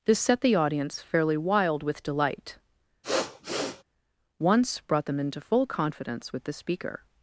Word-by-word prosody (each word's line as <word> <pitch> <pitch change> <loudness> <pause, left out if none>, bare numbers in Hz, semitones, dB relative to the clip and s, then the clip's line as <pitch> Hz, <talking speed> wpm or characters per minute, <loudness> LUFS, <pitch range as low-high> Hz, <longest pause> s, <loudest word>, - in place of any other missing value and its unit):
This 220 -1 +5
set 250 -1 +3
the 255 -5 +5
audience 150 -3 0
fairly 155 -2 +2
wild 165 -3 +2
with 150 0 -4
delight, 145 -2 -2 1.8
once 220 - +4
brought 150 -4 0
them 145 -1 -2
into 140 +1 -4
full 230 - +2
confidence 140 - -4
with 130 0 -7
the 150 - -5
speaker." 175 +4 -6
155 Hz, 140 wpm, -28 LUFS, 145-200 Hz, 1.8 s, This